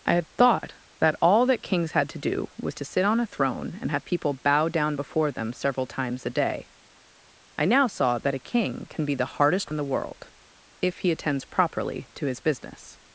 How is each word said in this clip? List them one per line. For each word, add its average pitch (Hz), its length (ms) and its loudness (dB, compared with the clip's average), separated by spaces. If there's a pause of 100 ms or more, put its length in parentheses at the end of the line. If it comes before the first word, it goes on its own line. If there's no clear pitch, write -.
I 175 100 4
had 175 160 -2
thought 226 420 4 (260)
that 160 220 4
all 202 240 6
that 247 160 0
kings 170 300 0
had 147 180 2
to - 100 -10
do - 300 -2 (100)
was 151 160 -4
to - 100 -8
sit 185 200 0
on 220 160 2
a 233 60 0
throne 143 560 -2
and 147 100 -2
have 143 120 -2
people 156 300 -2
bow 147 340 2
down 151 280 0
before 147 340 0
them 113 220 -4
several 131 340 -2
times 127 400 -6
a - 40 -2
day. 127 400 -2 (880)
I 151 80 2
now 254 200 4
saw 127 320 0
that 135 160 -2
a 135 60 -4
king 175 480 -2
can - 160 -4
be 143 100 0
the 127 220 -4
hardest 156 340 2
in 156 80 -6
the 147 80 -2
world, - 480 -6 (500)
if 180 180 -2
he 175 120 2
attends 143 340 -2
properly - 680 0
to 151 100 -4
his 127 140 -2
business. - 600 -6 (140)